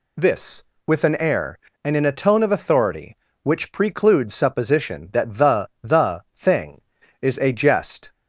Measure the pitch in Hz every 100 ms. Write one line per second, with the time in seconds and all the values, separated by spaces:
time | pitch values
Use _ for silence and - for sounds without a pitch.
0 | _ - 165 - - - _ _ - 156
1 | 156 156 160 113 69 - _ _ 147 151
2 | 147 139 196 214 214 196 - 143 107 78
3 | 73 - _ _ 135 170 - - 202 -
4 | 214 175 113 - 135 - 117 147 - 78
5 | 87 - 117 101 143 110 95 _ 113 160
6 | 113 85 _ _ - 147 76 71 _ _
7 | _ _ 131 120 135 113 143 104 - -
8 | - _